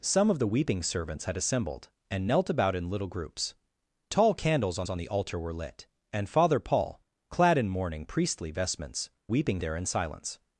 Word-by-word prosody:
Some 200 +2 +5
of 170 - 0
the 115 - +2
weeping 115 - +1
servants 85 -2 -3
had - - -3
assembled, - - -1 0.2
and 95 -1 -2
knelt 180 - +3
about 95 -1 +3
in 90 -1 -4
little 100 +1 -3
groups. 90 -4 -5 0.6
Tall 210 0 +6
candles 150 - +1
on 95 - -4
on 90 -2 -4
the 85 - -7
altar 100 -3 -2
were 85 0 -6
lit, 80 -1 -10 0.3
and 100 -2 -3
Father 160 0 +5
Paul, - - 0 0.3
clad 175 -2 +6
in 110 -8 +2
mourning 90 -5 -4
priestly 160 - -1
vestments, 95 +2 -3 0.2
weeping 120 - +1
there 80 -2 -3
in 90 +2 -5
silence. - - -3
95 Hz, 185 wpm, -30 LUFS, -, 0.6 s, Tall